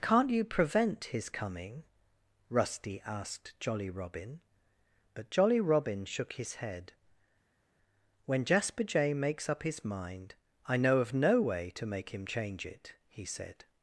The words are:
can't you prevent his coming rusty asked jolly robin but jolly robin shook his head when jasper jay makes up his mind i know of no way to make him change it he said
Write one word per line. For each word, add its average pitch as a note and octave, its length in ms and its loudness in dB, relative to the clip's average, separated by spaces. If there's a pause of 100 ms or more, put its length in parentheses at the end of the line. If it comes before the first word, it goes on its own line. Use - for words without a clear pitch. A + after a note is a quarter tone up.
can't B3+ 300 4
you A3+ 120 2
prevent G#3 640 2
his - 240 -4
coming G2 540 -8 (680)
rusty G#2 520 0
asked - 580 -8
jolly G#2 320 -2
robin F#2 500 -8 (720)
but - 160 -12
jolly A3+ 300 6
robin D3 460 2
shook - 280 -6
his - 220 -6
head F#2 380 -8 (1300)
when C3 200 2
jasper G3+ 380 2
jay D3 300 2
makes D3 360 -2
up D3+ 140 -2
his D#3+ 220 -4
mind F#2 500 -6 (300)
i B2+ 120 2
know C3 220 6
of A#2 140 0
no E3+ 280 6
way F2+ 360 0
to - 100 -6
make G2+ 240 -4
him G2 160 -8
change G2+ 420 -4
it - 300 -14 (140)
he G2+ 160 -12
said - 400 -10 (180)